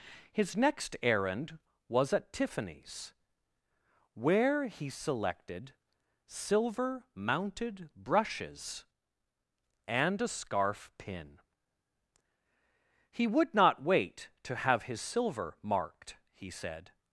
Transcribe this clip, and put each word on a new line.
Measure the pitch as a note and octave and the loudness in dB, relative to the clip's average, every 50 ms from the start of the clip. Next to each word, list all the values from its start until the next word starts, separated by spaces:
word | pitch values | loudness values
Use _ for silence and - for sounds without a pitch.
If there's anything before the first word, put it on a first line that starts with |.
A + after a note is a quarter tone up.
| - - - - - - | -18 -20 -20 -20 -20 -6
His | _ - G#3 E3+ - | _ 0 0 0 2
next | G3 B3+ A#3+ D4+ - - - - - - | 4 4 4 2 2 -8 -8 -8 0 2
errand | B2 A2+ G2+ F#2+ F#2+ F#2 A2 D#3 D#3 D#3+ D#3 _ _ _ _ _ | 2 4 4 2 0 -2 -2 -6 -8 -10 -18 _ _ _ _ _
was | _ A2+ B2 C#3 C3+ G3+ | _ 2 2 4 4 2
at | F3+ - _ - | -2 -2 _ -4
Tiffany's, | - C4+ - - - A2+ F2+ D#2 - - - - - - - _ _ _ _ _ _ _ _ _ _ _ _ _ _ _ _ _ _ _ _ _ | -2 -2 -2 -2 -6 -6 -6 -10 -14 -16 -14 -12 -12 -14 -14 _ _ _ _ _ _ _ _ _ _ _ _ _ _ _ _ _ _ _ _ _
where | G#2 A2+ D3+ F#3 G#3+ A#3+ C4+ C#4+ D4 C#4+ | -2 2 4 4 4 4 4 2 0 -2
he | A3+ - - D3+ C#3 | -4 -6 -8 -8 -8
selected | - - - D#3+ C#3 A2+ G2+ F#2 F2 _ _ - F2 F2+ B2+ C3+ - _ _ _ _ _ _ _ _ _ _ | -8 -6 -2 -2 -2 0 0 -2 -2 _ _ -10 -10 -10 -10 -14 -18 _ _ _ _ _ _ _ _ _ _
silver | _ - - - - G3+ G#3+ A#3 A#3+ G3+ - B3+ B3+ C4 B3+ - _ _ | _ -12 -10 -2 2 2 2 2 2 0 -2 -2 -2 -2 -6 -12 _ _
mounted | F#2+ G2 A2 B2+ D#3+ G3 G3+ - - A#3 A#3+ G3+ F#3 E3+ D3+ _ | -4 0 0 2 2 0 -4 -6 -6 -6 -6 -6 -10 -14 -18 _
brushes | G2 F#2+ - D#3+ G3+ A3 - - - F#2 D2 D2 - - - - - - _ _ _ _ _ _ _ _ _ _ _ _ _ _ _ _ _ _ _ _ | -16 -2 4 4 4 4 2 -4 -8 -8 -8 -8 -12 -12 -10 -12 -12 -14 _ _ _ _ _ _ _ _ _ _ _ _ _ _ _ _ _ _ _ _
and | - A2+ B2 C#3+ F3+ G3+ F#3+ | -4 0 2 2 2 0 0
a | B3 | -4
scarf | - - - - - - G2+ G2 G2+ G#2 - - - _ | -4 -4 -8 -8 -2 0 2 2 2 0 -4 -12 -20 _
pin. | - - - F#2+ F2 D2+ D2 D2 - _ _ _ _ _ _ _ _ _ _ _ _ _ _ _ _ _ _ _ _ _ _ _ _ _ _ _ _ _ _ _ _ _ _ | -14 -10 -8 -8 -8 -10 -12 -18 -20 _ _ _ _ _ _ _ _ _ _ _ _ _ _ _ _ _ _ _ _ _ _ _ _ _ _ _ _ _ _ _ _ _ _
He | _ - A#3 | _ 0 0
would | A#3 G#3+ D4+ E4 - - | 2 4 2 2 4 6
not | G#3+ F#3+ E3 - - C3 | 8 8 8 6 4 2
wait | D#3+ F#3+ D#3 G2 - _ - - - _ _ - | 4 4 4 4 0 _ -16 -18 -18 _ _ -8
to | - B2+ | -6 -6
have | A2 - C3 B2 A2 - | 0 4 4 4 4 2
his | - A#2 G#2+ | -6 -8 -8
silver | - - - A#3 B3 A3 C#3+ A2 F2+ D2+ - _ | -8 -4 -2 -2 -2 -2 -2 -4 -6 -6 -8 _
marked, | - G#2 G#2 F#2+ E2 D#2 _ _ - - - _ _ _ | -2 0 2 2 2 -2 _ _ -20 -20 -20 _ _ _
he | _ _ G2 F#2 | _ _ -12 -12
said. | - - - F2 D#2+ E2 F2+ - _ _ _ _ | -10 -8 -8 -8 -8 -8 -14 -18 _ _ _ _